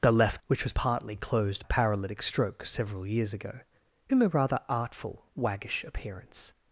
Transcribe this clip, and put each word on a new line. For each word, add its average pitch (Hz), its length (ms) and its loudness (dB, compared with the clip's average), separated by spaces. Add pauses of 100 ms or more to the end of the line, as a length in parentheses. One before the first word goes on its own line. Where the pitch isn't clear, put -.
The 123 100 6
left 113 360 4
which - 160 0
was 113 100 -2
partly 120 460 -2
closed 101 500 0
a - 60 -16
paralytic 104 560 0
stroke - 420 -2
several 101 420 -4
years 107 280 0
ago, 107 260 -10 (500)
him 262 100 6
a 220 80 6
rather 135 300 2 (100)
artful, 117 560 -4 (100)
waggish 101 480 -2
appearance. - 720 -8 (180)